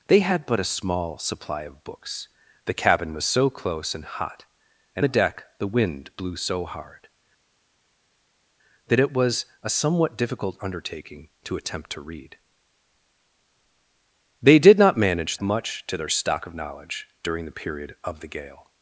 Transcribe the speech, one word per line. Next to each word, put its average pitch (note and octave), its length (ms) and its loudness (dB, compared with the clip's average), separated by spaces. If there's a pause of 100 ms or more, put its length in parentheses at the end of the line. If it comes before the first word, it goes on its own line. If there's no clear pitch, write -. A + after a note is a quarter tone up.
They G3 120 8
had F3+ 260 0
but A#2 140 0
a - 180 -4
small F2 400 -4
supply - 460 -8
of C#2+ 200 -16
books. - 440 -14 (380)
The - 80 -4
cabin E2+ 400 2
was D2+ 120 -6
so C3 240 2
close - 460 -6
and D#2 100 -12
hot, - 400 -10 (500)
and - 100 0
the C#3+ 80 2
deck G#2+ 360 0 (140)
the G2+ 100 -4
wind F2+ 480 -2
blew F2+ 200 -6
so F2+ 300 -4
hard, D#2 420 -14 (1800)
that A#2+ 120 4
it C3 140 2
was B2+ 320 0 (180)
a G#2+ 60 -4
somewhat D#3 480 0
difficult A2 440 -2
undertaking D#2+ 680 -10 (160)
to F#2 120 -6
attempt D#2+ 340 -10
to D#2 100 -10
read. D2 360 -14 (2000)
They D3 160 10
did F#3 180 10
not G3 200 6
manage F2+ 440 0
much G#2 460 -4
to - 100 -6
their D#2 120 -8
stock - 380 -2
of E2+ 80 -14
knowledge D2+ 540 -12 (140)
during E2 220 -4
the D#2 60 -10
period D2 520 -10
of D#2+ 180 -8
the D#2+ 60 -14
gale. C#2+ 420 -14 (120)